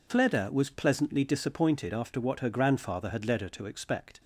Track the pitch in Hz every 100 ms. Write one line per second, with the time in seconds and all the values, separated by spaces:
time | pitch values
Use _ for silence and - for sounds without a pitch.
0 | _ 240 254 123 98 139 139 - 156 131
1 | 147 143 139 139 147 - 160 147 90 110
2 | 117 131 120 - 123 117 135 131 - 90
3 | 95 107 110 117 98 - 104 - - 120
4 | - -